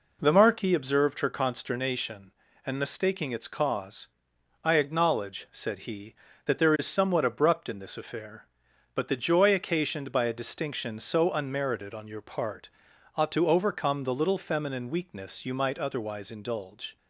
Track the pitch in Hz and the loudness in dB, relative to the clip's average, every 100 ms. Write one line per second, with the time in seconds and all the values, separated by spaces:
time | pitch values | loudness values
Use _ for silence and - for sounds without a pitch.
0 | _ _ 143 175 226 226 190 170 131 143 | _ _ 6 8 8 6 2 2 2 2
1 | 143 - 135 - 131 120 - 123 131 127 | 2 2 -4 0 -2 -2 -4 -2 0 -2
2 | - 104 98 _ _ _ - 135 139 - | -4 -8 -16 _ _ _ -6 -4 -2 0
3 | 190 190 143 117 - - 147 110 95 - | 0 0 -4 -4 -6 -2 0 0 -4 -12
4 | - _ _ _ _ _ 160 160 139 160 | -14 _ _ _ _ _ 2 2 2 2
5 | 170 123 101 - - - - 98 - 101 | 2 2 -2 -10 -12 -6 -6 -6 -8 -10
6 | 107 _ - - - 139 160 151 - - | -12 _ -20 -10 -2 2 4 4 2 2
7 | 190 175 131 110 151 165 - 101 95 - | 2 2 2 0 0 0 -4 -10 -8 -10
8 | - 117 107 110 _ _ _ _ _ - | -10 -10 -12 -18 _ _ _ _ _ -6
9 | 127 127 - 170 202 190 - 165 147 151 | -2 -2 2 6 6 4 0 0 0 -4
10 | 135 127 120 117 117 - 156 - 123 110 | -2 0 0 -2 -6 -4 -4 -4 -6 -4
11 | - 165 170 165 139 139 139 113 101 107 | 0 2 2 0 -4 -2 -2 -4 -6 -12
12 | 107 107 - - 113 95 - _ _ _ | -10 -12 -8 -4 -4 -6 -16 _ _ _
13 | _ - 156 156 170 175 202 - 143 143 | _ -2 0 2 4 4 2 0 0 0
14 | 131 127 165 190 - 156 151 131 123 170 | -2 0 0 0 -2 -2 -2 -6 -4 -6
15 | 175 101 95 - 131 131 135 139 143 127 | -6 -12 -8 -6 -4 -2 -2 -2 -4 -4
16 | 107 104 101 110 107 113 92 98 - - | -4 -6 -8 -8 -4 -4 -6 -14 -16 -14